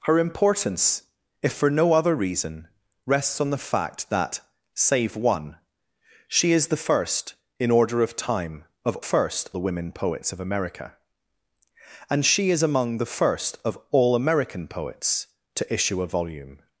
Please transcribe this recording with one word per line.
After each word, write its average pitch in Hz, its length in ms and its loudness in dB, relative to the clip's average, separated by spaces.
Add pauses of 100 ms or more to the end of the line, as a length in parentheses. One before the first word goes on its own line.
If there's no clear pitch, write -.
Her 156 120 4
importance, 165 840 0 (400)
if 135 100 0
for 147 160 2
no 160 240 4
other 160 220 4
reason, 90 520 -4 (380)
rests 135 340 0
on 143 120 0
the 139 140 -4
fact - 440 -4
that, - 320 -2 (320)
save 120 420 0
one, 87 420 0 (680)
she - 260 2
is 165 140 2
the - 160 -2
first - 520 0 (220)
in 120 120 0
order 117 320 4
of 113 140 0
time 82 480 -4 (220)
of 113 180 0
first - 460 -2
the 92 100 -6
women 87 320 -4
poets - 400 -4
of 90 80 -10
America. 92 560 -6 (1120)
And 143 160 0
she 190 260 2
is 156 120 2
among 127 340 0
the 113 160 -4
first - 500 -2
of 110 140 -2 (140)
all 123 240 6
American 127 540 0
poets - 580 -6 (280)
to - 160 -4
issue 101 300 -2
a 90 60 -2
volume. 78 540 -6 (200)